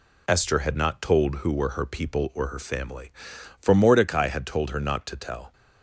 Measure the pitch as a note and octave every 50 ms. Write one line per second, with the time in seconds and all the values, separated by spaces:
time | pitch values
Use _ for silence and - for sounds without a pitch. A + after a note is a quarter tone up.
0 | _ _ _ _ _ - F2+ F2 - - D#2 D2+ C#2+ D2+ D2+ D2+ D#2 D#2+ - _
1 | - - F2 D#2 D2 C#2+ C#2+ C#2 - - D2 C#2+ C#2+ C2 - D2 C#2+ C2+ - -
2 | E2 D2+ - D2 D2 C2+ _ D2+ C#2+ C2 - C2+ - - C#2 C2 C2+ B1+ B1+ C2
3 | B1+ - _ - - - - - - - - _ - - G2 G2 G#2 A2+ B2 A#2+
4 | G#2+ - - D#2+ C#2+ C#2 C2+ D2 C2 - - D#2+ D2+ C2+ D2 D2 C#2+ C#2+ C#2+ B1
5 | _ - - C2 - - A#1+ A#1+ A#1+ - _ _ _ _ _ _